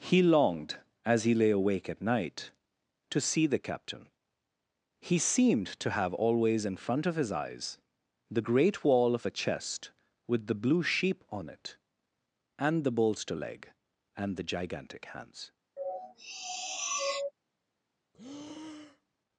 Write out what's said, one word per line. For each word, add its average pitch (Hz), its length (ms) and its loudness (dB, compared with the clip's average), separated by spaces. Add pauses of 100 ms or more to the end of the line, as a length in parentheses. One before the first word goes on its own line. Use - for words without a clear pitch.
He 180 200 6
longed, 117 540 4 (280)
as 113 200 2
he 117 100 6
lay 110 160 6
awake 98 360 2
at 85 140 -8
night, 101 500 -2 (600)
to 147 100 0
see - 240 2
the 131 140 2
Captain. - 500 -10 (920)
He - 180 0
seemed 160 500 4 (120)
to 113 120 -2
have 95 220 0
always 113 520 2
in 95 100 -2
front 131 300 -2
of 175 100 0
his 135 160 -2
eyes 64 460 -6 (520)
the 113 120 0
great 123 440 2
wall 123 300 4
of 117 140 -4
a 98 60 -2
chest - 600 -6 (360)
with 117 200 -2
the 113 80 -2
blue 131 280 2
sheep - 480 0
on 90 180 -8
it, - 280 -16 (800)
and 156 240 2
the 135 80 2
bolster 110 440 0
leg, 69 360 -8 (480)
and 101 180 -4
the 90 80 -6
gigantic 85 600 -8
hands. - 460 -16 (3750)